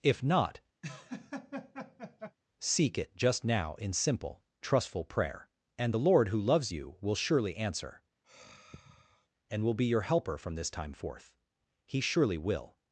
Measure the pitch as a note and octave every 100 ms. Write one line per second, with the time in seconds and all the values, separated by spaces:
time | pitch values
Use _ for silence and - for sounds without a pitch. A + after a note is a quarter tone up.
0 | D3 B2 C3 E3+ F2+ - _ _ D3+ -
1 | - B3 - C4+ - C#4 - C4+ - _
2 | D3+ _ D#3+ _ _ _ - - C#3+ -
3 | E2 - B2 - A2+ A2+ D#2+ - G#2 F#2
4 | - A2+ - - _ _ - C3 - F#2
5 | D#2+ - D#2 - - _ _ - A#2+ A2
6 | D#3 F3 G#2+ G#2+ G2+ D#3 B2 E2 C2+ -
7 | G2+ G#2+ - D3+ G#2 E2+ G#2+ - B1+ -
8 | _ _ _ - - - - - - -
9 | _ _ _ _ _ G#2+ A2 A2+ A#2+ A#2
10 | F#2 E3 - D2+ F2 E2 D#2+ - D2+ C#2+
11 | D2+ - - _ _ _ _ _ _ C3+
12 | - F3 B2+ E2+ F2 E2 A#1 _ _